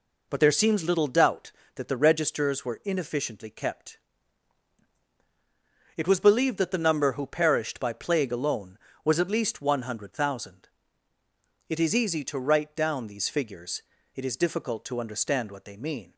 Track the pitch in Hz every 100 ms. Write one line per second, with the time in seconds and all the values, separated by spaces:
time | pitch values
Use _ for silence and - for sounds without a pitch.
0 | _ _ _ 139 147 - 220 208 160 170
1 | 147 151 147 87 - _ _ - 127 127
2 | 147 156 151 - 143 135 127 110 202 190
3 | 156 147 - 107 110 - 135 - - -
4 | _ _ _ _ _ _ _ _ _ _
5 | _ _ _ _ _ _ _ _ _ -
6 | 156 185 202 220 269 208 180 175 165 156
7 | 143 139 139 - 170 131 110 - 123 113
8 | - 170 131 120 147 120 92 95 - _
9 | - 156 175 220 220 - 143 143 123 113
10 | 101 - 143 127 98 92 _ _ _ _
11 | _ _ _ _ _ _ _ 160 165 226
12 | 220 160 135 139 127 151 147 - 156 147
13 | 110 101 - 147 113 90 87 - _ _
14 | _ - 127 - 170 165 - 113 - 120
15 | 113 104 - 139 107 98 101 101 147 135
16 | 92